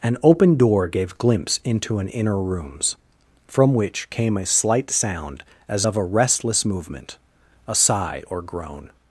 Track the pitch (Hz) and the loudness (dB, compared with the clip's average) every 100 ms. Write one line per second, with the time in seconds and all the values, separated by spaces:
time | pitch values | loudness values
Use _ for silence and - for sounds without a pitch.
0 | 117 123 151 165 185 147 120 101 90 95 | 0 4 6 6 6 6 4 4 2 -2
1 | 92 - 120 110 - - 127 110 - 107 | -4 0 2 2 -2 -6 -2 -2 -2 -4
2 | 95 117 107 101 92 90 73 67 - - | -4 -4 -2 -2 -2 -4 -8 -6 -6 -6
3 | _ _ _ _ _ - 135 123 101 - | _ _ _ _ _ 4 4 4 0 -4
4 | - - 113 101 92 - 110 117 135 - | -10 -4 -2 -2 0 0 2 0 0 -2
5 | 110 87 73 65 - _ - 104 107 101 | -2 -4 -10 -14 -18 _ -6 -2 0 0
6 | 90 107 131 - 117 107 110 95 80 73 | 0 2 2 0 -2 -2 -2 -4 -8 -14
7 | - - _ _ _ _ - 110 - 104 | -16 -20 _ _ _ _ -6 0 2 2
8 | 92 69 - 90 85 87 78 71 71 _ | -2 -8 -8 -8 -8 -10 -10 -14 -16 _
9 | _ | _